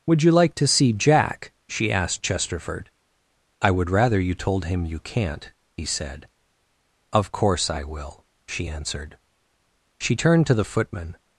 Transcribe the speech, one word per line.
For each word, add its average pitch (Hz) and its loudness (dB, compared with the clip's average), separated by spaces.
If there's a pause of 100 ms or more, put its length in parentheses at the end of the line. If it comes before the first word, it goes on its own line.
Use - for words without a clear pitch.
"Would 160 4
you 165 6
like 170 4
to 143 2
see 127 4
Jack?" - 2 (160)
she 107 -4
asked 92 -4
Chesterford. - -6 (720)
"I 104 4
would 92 0
rather 104 2
you 92 0
told 95 -4
him 90 -2
you 80 -6
can't," 82 -6 (240)
he 78 -8
said. 73 -8 (840)
"Of 104 2
course 95 0
I 76 -4
will," 73 -12 (240)
she 87 -8
answered. 76 -10 (840)
She - -2
turned 165 4
to 131 4
the 104 0
footman. 90 -6 (220)